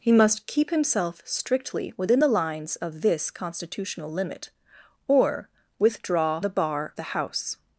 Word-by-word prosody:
He 235 - +4
must 220 -1 +6
keep 295 +3 0
himself 210 - +1
strictly 260 +1 -2
within 230 +9 +3
the 300 -1 +6
lines 160 -7 -1
of 160 -2 -8
this 170 -7 +2
Constitutional 170 -1 -7
limit, 180 +3 -5 0.6
or 275 -1 +3 0.3
withdraw 170 -7 +2
the 200 - -1
bar 155 -5 -2
the - - -7
House." - - -3
185 Hz, 140 wpm, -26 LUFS, 160-230 Hz, 0.6 s, must